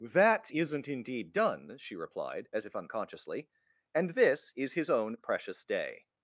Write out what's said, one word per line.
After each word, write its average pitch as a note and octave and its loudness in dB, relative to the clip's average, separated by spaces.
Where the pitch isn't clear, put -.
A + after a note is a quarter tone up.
"That G3+ 6
isn't D3+ -2
indeed B2 -6
done," A2 0
she - -12
replied, D#2+ -8
as G#2+ -2
if G#2 -14
unconsciously;" F#2+ -8
and E3+ 0
this G3+ 4
is C3+ -2
his E3 -2
own A2+ 0
precious - -4
day." D2+ -4